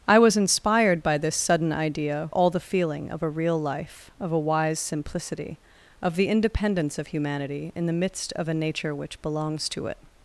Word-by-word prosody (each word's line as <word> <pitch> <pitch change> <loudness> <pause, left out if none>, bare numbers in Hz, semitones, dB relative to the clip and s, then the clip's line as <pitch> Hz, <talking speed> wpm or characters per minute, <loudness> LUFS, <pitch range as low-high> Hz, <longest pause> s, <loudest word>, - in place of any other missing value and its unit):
I 210 +2 +10
was 225 -2 +8
inspired 205 -2 +4
by 155 -2 +3
this 155 +1 -1
sudden 165 -2 +3
idea 150 0 -2
all 180 0 +5
the 180 - -2
feeling 165 -6 -2
of - - -8
a 160 - 0
real 165 +1 0
life, 150 +2 -6
of 190 -5 -5
a 165 - +2
wise 155 0 +1
simplicity, 160 0 -5 0.4
of 180 -2 -1
the 195 +1 +3
independence 205 -7 +1
of 155 - -6
humanity 145 +1 -4
in 170 0 -2
the 165 - 0
midst 185 +2 -2
of 170 - -4
a 165 - -1
nature 155 -1 -2
which 145 - -9
belongs 155 -1 -3
to - - -6
it. - - -7
160 Hz, 195 wpm, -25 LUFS, 155-180 Hz, 0.4 s, I